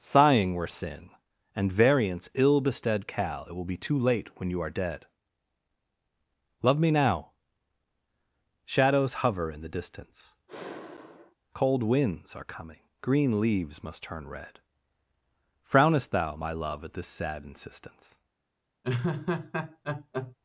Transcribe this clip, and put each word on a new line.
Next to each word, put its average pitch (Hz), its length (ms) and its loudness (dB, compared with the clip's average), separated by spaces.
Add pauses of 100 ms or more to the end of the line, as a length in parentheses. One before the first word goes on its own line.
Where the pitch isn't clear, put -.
Sighing 123 520 6
were 85 100 -2
sin, 80 460 -10 (440)
and 98 160 0
variance 107 640 4
ill 143 260 4
bestead; 117 480 -2
cal 80 380 -4
It 85 100 -12
will 90 100 -4
be 90 120 -4
too - 200 -2
late 120 420 0
when 92 100 -2
you 90 100 -2
are 78 120 -2
dead! 82 340 -4 (1600)
Love 139 160 4
me 165 100 4
now! 131 440 2 (1300)
Shadows 135 500 2
hover 90 360 -2
in 76 100 -12
the 82 80 -8
distance, - 640 -10 (1200)
Cold 135 300 2
winds 110 500 0
are - 120 -14
coming, - 340 -14 (220)
green 127 400 2
leaves 95 420 0
must - 200 -12
turn 80 240 -10
red. 73 340 -14 (1000)
Frownest 143 500 4
thou, 82 240 0
my 80 180 -6
Love, 76 300 -6
at 80 100 -12
this 87 140 -8
sad 76 360 -6
insistence? - 760 -16 (2250)